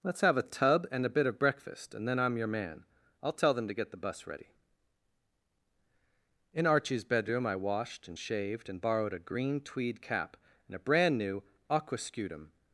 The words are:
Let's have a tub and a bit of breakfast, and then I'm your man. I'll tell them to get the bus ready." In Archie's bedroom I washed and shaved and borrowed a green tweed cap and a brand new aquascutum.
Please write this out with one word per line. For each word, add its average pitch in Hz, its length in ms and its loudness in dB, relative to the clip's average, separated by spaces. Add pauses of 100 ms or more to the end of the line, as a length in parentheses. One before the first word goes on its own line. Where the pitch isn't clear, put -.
Let's 180 180 -2
have 165 160 6
a 123 40 2
tub 151 500 2
and 127 140 0
a 123 40 0
bit 135 180 2
of 113 100 -2
breakfast, - 560 -2
and 107 140 -4
then 127 100 0
I'm 127 200 2
your 113 100 -2
man. 98 380 -4 (360)
I'll 147 100 -2
tell 151 220 4
them 120 140 -2
to 101 60 -6
get 104 180 -4
the 98 60 -12
bus 92 280 -8
ready." - 220 -12 (2000)
In 160 120 0
Archie's 139 380 4
bedroom 117 420 2
I 101 100 0
washed 101 520 -4
and 85 120 -12
shaved 104 520 -4
and 92 100 -8
borrowed 110 340 0
a 87 60 -8
green 135 400 -2
tweed 120 420 -4
cap - 360 -4 (300)
and 95 80 -12
a 87 40 -10
brand 156 380 4
new 101 260 -2 (260)
aquascutum. 101 840 -4 (220)